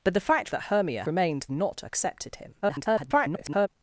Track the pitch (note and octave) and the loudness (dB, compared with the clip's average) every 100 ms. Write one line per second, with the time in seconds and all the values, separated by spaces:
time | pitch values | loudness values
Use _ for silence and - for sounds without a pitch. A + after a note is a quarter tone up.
0 | G3 F#3+ - D#4 - - - G#3 F#3 A2+ | 2 2 2 0 2 -6 0 0 2 -2
1 | A2 E3+ F3 C#3+ - C#3 F#3+ - - - | -2 0 2 0 -4 -2 -2 -4 -8 -4
2 | F#3+ - - - - - G3+ - A3 A3 | -4 -6 -14 -14 -18 -2 -2 0 2 0
3 | - C#4+ C4+ F3+ - E3+ G3+ _ | 4 2 2 -2 0 0 0 _